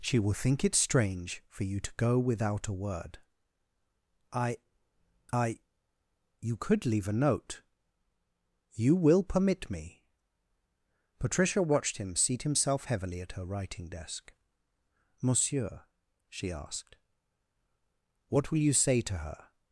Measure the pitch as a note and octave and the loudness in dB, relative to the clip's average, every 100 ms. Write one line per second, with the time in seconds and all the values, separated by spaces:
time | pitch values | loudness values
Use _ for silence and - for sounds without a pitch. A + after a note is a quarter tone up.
0 | - B2 G2+ G2+ B2+ C#3 G3 - - C3+ | 2 2 2 0 0 2 2 2 2 2
1 | G2+ F#2 F2 - _ - G2 G2 - - | 2 -4 -8 -12 _ -6 -4 -4 -6 -2
2 | A#2 B2 B2+ A2 G#2+ G#2 - F#2 G2+ F2 | 2 2 2 0 -2 -2 -6 -6 -6 -6
3 | E2+ - _ _ _ _ _ _ _ _ | -10 -16 _ _ _ _ _ _ _ _
4 | _ _ _ B2 A#2+ - _ _ _ _ | _ _ _ -4 -2 -4 _ _ _ _
5 | _ _ - B2 A#2 G#2+ _ _ _ _ | _ _ -4 0 0 -4 _ _ _ _
6 | _ _ _ _ A2+ A#2 - G#3+ B2+ G#2+ | _ _ _ _ -6 -4 2 2 2 0
7 | G2 G#2+ C#3+ G#2+ - - _ _ _ _ | 0 0 2 0 -4 -16 _ _ _ _
8 | _ _ _ _ _ _ _ - A#2 F#3 | _ _ _ _ _ _ _ 0 2 6
9 | D#3 F3+ - F#3+ F#3+ F#3 - F2 D#2+ - | 6 6 4 2 2 0 -4 -10 -10 -18
10 | _ _ _ _ _ _ _ _ _ _ | _ _ _ _ _ _ _ _ _ _
11 | _ _ B2 - F3+ G#3+ E3+ C#3+ - - | _ _ -2 2 2 2 2 2 0 -6
12 | G2 E2+ - B2 D3+ C#3+ C#3+ C#3 - A2 | -4 0 0 0 0 2 2 0 0 -4
13 | F#2 F2 F2+ - F2+ G2 F#2+ - E2+ E2+ | -2 -8 -8 -8 -6 -6 -6 -10 -12 -12
14 | E2 - - _ _ _ _ _ _ _ | -10 -12 -14 _ _ _ _ _ _ _
15 | _ _ B2+ B2 - C#3 G#2 - _ _ | _ _ 0 0 0 -2 -4 -8 _ _
16 | _ _ _ - F#2+ D#2+ - - - - | _ _ _ -10 -8 -8 -10 -12 -14 -20
17 | _ _ _ _ _ _ _ _ _ _ | _ _ _ _ _ _ _ _ _ _
18 | _ _ _ C3 - D#3+ D3+ C3+ - B2 | _ _ _ -2 0 2 4 4 4 2
19 | - F2+ D2+ - - _ _ | 0 -6 -6 -12 -18 _ _